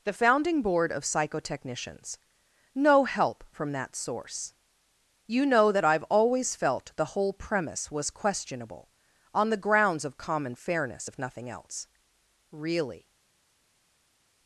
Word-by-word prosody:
"The 205 - -2
founding 275 - +4
board 170 -4 +1
of 140 - -5
Psychotechnicians" 150 -4 -4 0.6
"No 275 -1 +7
help - - 0
from 150 -3 -6
that 135 -2 -6
source. - - -6 0.7
You 255 +5 +1
know 215 -5 +7
that 200 -5 +2
I've 155 0 +4
always 235 +4 +3
felt - - -2
the 155 -1 -2
whole 195 0 0
premise 195 -3 -4
was 150 -1 -3
questionable. 135 - -5 0.4
On 210 +2 +3
the 220 -3 -1
grounds 205 -7 +4
of 145 -1 -8
common 145 -7 -4
fairness, 155 - -4
if - - -12
nothing 125 -2 -8
else." 115 - -10 0.6
"Really 160 -1 -4
170 Hz, 130 wpm, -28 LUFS, 150-215 Hz, 0.7 s, No